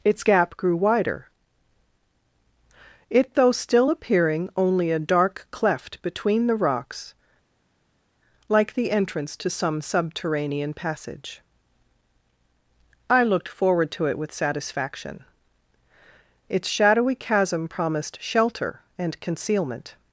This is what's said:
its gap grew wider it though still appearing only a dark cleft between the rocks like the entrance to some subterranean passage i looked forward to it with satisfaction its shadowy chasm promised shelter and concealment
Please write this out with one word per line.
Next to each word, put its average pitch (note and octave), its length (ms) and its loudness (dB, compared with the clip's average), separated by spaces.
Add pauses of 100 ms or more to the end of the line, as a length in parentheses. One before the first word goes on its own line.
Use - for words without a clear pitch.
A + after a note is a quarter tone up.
its G#3 200 0
gap F#3 360 2
grew F3 200 0
wider G3 500 -2 (1800)
it B3+ 240 4
though B3+ 180 6
still B3 400 2
appearing F3 680 2
only F#3 340 2
a D#3+ 80 0
dark F3+ 520 0
cleft - 520 -2
between G#3+ 440 0
the A3+ 100 0
rocks C#3 580 -4 (1300)
like G#3+ 280 2
the A#3+ 160 -2
entrance F3+ 440 -2
to - 140 -6
some D#3 320 -2
subterranean D3+ 960 -4
passage - 680 -10 (1700)
i B3 140 4
looked G3 260 0
forward F3 440 0
to E3 120 -2
it C#3 140 -2
with D3+ 120 -8
satisfaction - 960 -6 (1300)
its F#3 180 -2
shadowy A#3 460 4
chasm F#3 520 -2
promised D#3+ 540 -4
shelter - 640 -2 (160)
and F3 220 -4
concealment D#3+ 760 -4 (180)